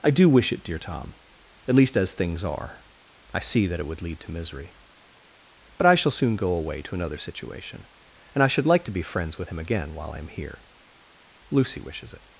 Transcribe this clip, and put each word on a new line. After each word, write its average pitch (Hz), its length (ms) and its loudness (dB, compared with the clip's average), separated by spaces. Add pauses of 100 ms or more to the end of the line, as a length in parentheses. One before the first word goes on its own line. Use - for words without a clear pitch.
"I 160 60 4
do 165 200 8
wish 127 220 6
it, - 120 -6
dear 80 160 -6
Tom, - 380 -10 (520)
at 127 80 2
least 131 220 6
as 95 160 0
things 85 300 -4
are; - 420 -8 (480)
I 98 80 -2
see 104 260 2
that 85 120 -4
it 76 80 -4
would 78 140 -8
lead 82 200 -8
to - 100 -12
misery. 80 460 -10 (1000)
But 175 100 4
I 180 80 8
shall 151 160 2
soon 117 260 0
go 92 160 0
away 76 300 -2
to - 120 -10
another 82 220 -4
situation, - 720 -12 (460)
and 139 100 6
I 135 40 8
should 131 180 2
like 170 200 4
to 120 60 -8
be 92 100 -2
friends 82 360 -4
with 90 120 -8
him 85 100 -8
again 80 360 -4
while 76 180 -10
I 76 80 -10
am 76 100 -12
here. - 360 -12 (840)
Lucy 135 300 0
wishes - 320 -14
it." - 140 -20 (140)